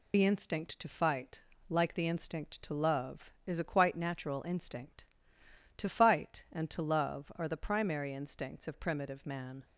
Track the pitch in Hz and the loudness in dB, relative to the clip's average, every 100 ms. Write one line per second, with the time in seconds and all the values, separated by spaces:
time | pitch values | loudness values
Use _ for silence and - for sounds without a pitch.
0 | _ 202 196 202 - 156 165 - - - | _ 4 4 2 -2 -6 -6 -10 -12 0
1 | 165 135 131 - - - - 170 170 - | 0 0 -6 -16 -18 -20 -2 2 2 2
2 | 165 170 - 160 - - - 147 156 143 | 0 -2 -4 -6 -8 -12 -6 2 4 2
3 | 131 143 - _ - 170 165 196 180 170 | 0 -10 -16 _ -6 -4 2 6 6 4
4 | 170 170 151 139 170 180 - 123 135 - | -4 -4 -4 -4 -2 -4 -4 -8 -10 -18
5 | - _ _ _ - - _ - 196 - | -20 _ _ _ -20 -20 _ -8 -6 6
6 | 226 170 - - - - 160 - 151 156 | 8 8 0 -14 -10 -6 -4 -2 2 2
7 | 139 143 143 - 165 160 - 208 208 151 | 2 -4 -10 -6 -4 -4 -2 0 0 0
8 | 143 135 143 - 135 147 - - 180 147 | -2 -4 -6 -6 -6 -6 -10 -4 -4 -2
9 | 139 139 147 135 127 135 - | -4 -8 -6 -6 -8 -12 -16